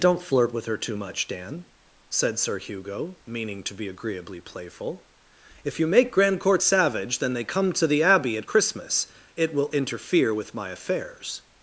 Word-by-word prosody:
"Don't 180 -1 +5
flirt 130 -9 +2
with 115 -1 -5
her 110 -1 -2
too 110 -1 -4
much, 100 -2 -3
Dan," 140 - -9 0.4
said - - +1
Sir - - +1
Hugo, 100 - -8
meaning 110 -5 -7
to - - -4
be 100 0 -7
agreeably 95 -2 -8
playful. 90 0 -10 0.6
"If - - -4
you 160 0 +2
make 245 +9 +6
Grandcourt 195 -3 +4
savage 180 -10 +3
then 125 - -1
they 120 -1 -2
come 190 +6 0
to 165 - +3
the 150 +1 +3
Abbey 160 - +5
at 110 - -7
Christmas, - - +2 0.3
it 160 -1 0
will 145 0 0
interfere 135 -1 +1
with 105 0 -6
my - - -7
affairs." - - -6
130 Hz, 175 wpm, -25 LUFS, 105-180 Hz, 0.6 s, make